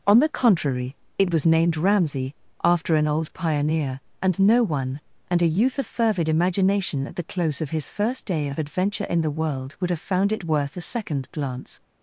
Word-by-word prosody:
On 205 +3 +8
the 305 +4 +3
contrary, 140 - +1 0.2
it 195 -2 +3
was 165 -2 +3
named 165 0 +4
Ramsey, 155 -7 +1 0.3
after 170 -1 +3
an 150 0 +2
old 155 +1 -1
pioneer, 150 -4 -1 0.2
and 185 -2 +1
no 225 +5 +5
one 140 - -2 0.3
and 175 -1 +2
a 170 - +5
youth 225 - +1
of 275 - -1
fervid 215 -8 0
imagination 180 -2 +2
at - - -10
the 175 - -3
close 165 -3 -2
of 155 - -2
his 155 -1 -1
first 230 +5 -2
day 160 -7 -1
of 140 - -6
adventure 185 +7 -1
in 170 - 0
the 155 - 0
world 145 -3 -3
would 180 -1 -1
have 175 -3 -1
found 195 +3 0
it 215 - -2
worth 150 -4 -1
a 180 - -5
second 165 - -1
glance. 130 - -5
165 Hz, 200 wpm, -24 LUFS, 145-190 Hz, 0.3 s, On